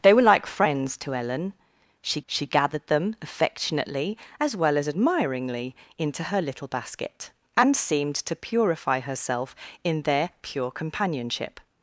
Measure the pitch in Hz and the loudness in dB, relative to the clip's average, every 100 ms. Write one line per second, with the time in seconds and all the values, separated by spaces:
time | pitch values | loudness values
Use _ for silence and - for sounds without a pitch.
0 | 196 226 233 196 - - 190 139 135 - | 8 8 8 6 2 0 0 2 -4 -6
1 | - 131 120 131 185 - _ _ _ _ | -6 -6 -4 -4 -6 -10 _ _ _ _
2 | - 147 - - 143 147 143 151 - 151 | -6 -6 -4 -6 2 2 2 -2 0 2
3 | 190 220 156 - 151 - - 151 - 139 | 2 -6 -12 -2 -2 -2 -4 -4 -2 -4
4 | 170 214 - - 294 214 156 147 147 151 | -6 -8 -16 -6 -4 2 2 2 0 0
5 | 269 359 147 127 127 120 127 - - - | 2 2 0 -2 -4 -6 -8 -12 -20 -6
6 | 151 139 170 196 147 - 135 127 - - | -4 -4 -2 -2 -2 -6 -6 -6 -6 -8
7 | - _ - _ _ - 254 277 - 147 | -10 _ -20 _ _ 2 4 4 2 0
8 | 147 143 - - - 226 208 160 - 131 | 0 -4 -4 -6 -2 2 2 0 0 -2
9 | 127 131 - 123 131 - - - 175 160 | -2 -6 -2 -2 -4 -10 -18 -6 -2 0
10 | 147 143 170 _ - 139 127 - 156 - | 2 0 0 _ -8 -4 -4 -4 -8 -2
11 | 196 143 120 - - - _ _ | -2 -2 -4 -6 -8 -10 _ _